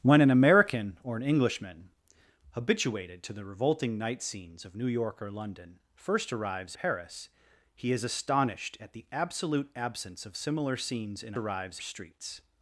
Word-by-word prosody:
"When 145 +4 +10
an 140 -2 +9
American 130 - +7
or 120 -3 -5
an 115 - -5
Englishman, 110 - 0 0.6
habituated 115 - -1
to 110 - -9
the 105 -1 -12
revolting 120 +3 0
night 115 +2 -4
scenes 85 -5 -8
of 95 0 -18
New 120 +4 -3
York 115 -4 -2
or 100 - -7
London, 95 -4 -11 0.2
first 215 - -2
arrives 95 -5 -5
Paris, - - -5 0.5
he 125 - -2
is 125 -2 0
astonished 130 -1 0
at - - -18
the 115 - -14
absolute 155 -5 -2
absence 115 -7 -6
of 105 -6 -10
similar 150 -4 -2
scenes 110 -5 -5
in 110 -2 -12
arrives 95 -5 -5
streets. - - -10
115 Hz, 155 wpm, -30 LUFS, 100-135 Hz, 0.6 s, When